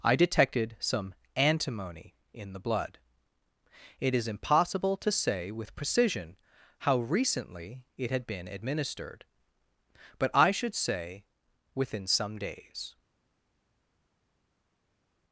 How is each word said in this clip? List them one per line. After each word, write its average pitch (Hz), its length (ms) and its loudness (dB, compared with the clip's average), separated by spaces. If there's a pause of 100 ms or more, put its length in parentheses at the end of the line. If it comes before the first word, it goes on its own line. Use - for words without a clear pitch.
I 117 120 6
detected 135 640 4
some 101 340 -2 (220)
antimony 117 800 -2 (180)
in 101 200 -10
the 95 60 -8
blood. 101 380 -2 (1000)
It 131 160 2
is 117 120 2
impossible 190 720 2
to - 140 0
say 95 400 -2
with 110 240 -8
precision 120 640 0 (420)
how 135 180 2
recently 120 880 -2 (140)
it 123 120 -2
had 127 160 -2
been 92 220 -6
administered; 101 760 -6 (920)
but - 160 0
I 147 160 8
should 208 240 -2
say 92 520 -4 (500)
within 110 320 -2
some 107 320 0
days. - 560 -10 (2250)